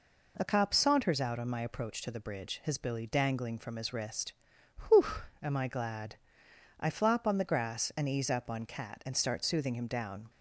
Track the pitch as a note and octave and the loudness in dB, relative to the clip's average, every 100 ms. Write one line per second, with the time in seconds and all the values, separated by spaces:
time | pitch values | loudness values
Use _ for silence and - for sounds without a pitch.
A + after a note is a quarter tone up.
0 | _ _ _ - F#3 G#3 G3+ - C#4 C#4+ | _ _ _ -6 0 2 4 4 4 4
1 | G3+ C#3 B2+ A#2 A#2+ A#2+ A#2 - A2+ - | 4 0 0 -2 -2 -4 -4 -4 -6 -6
2 | - A2+ G#2+ G2+ F#2 - - C#3 C3 A#2 | -8 -6 -8 -8 -8 -6 -4 -4 -4 -4
3 | A2+ C#3+ C#3 C3 A#2+ A2+ - A#2 A2+ A#2+ | 0 2 2 2 -2 -4 -6 -6 -4 -4
4 | G#2+ - - - _ - - - - G#4+ | -4 -6 -8 -12 _ -20 -20 -16 8 8
5 | - - - - D3+ C#3 C3 C3 A#2 A2 | 8 -4 -8 -8 -2 0 0 -2 -4 -4
6 | A2 - _ - - - - - D#3+ - | -8 -12 _ -20 -20 -20 -20 -4 -2 2
7 | G#3+ A#3 A3 G3 F#3 C#3+ A2+ A2+ - - | 2 4 2 0 2 0 0 -4 -4 0
8 | C#3+ C#3 C3 B2 - A2+ A2+ - G2+ A2+ | 0 2 0 -2 -2 -6 -6 -8 -8 -10
9 | - B2+ C3 A#2 - E3 C3+ A#2+ A#2 A#2+ | -6 -2 0 -2 0 0 0 -2 -2 -4
10 | G#2+ G2 A2+ _ | -4 -8 -12 _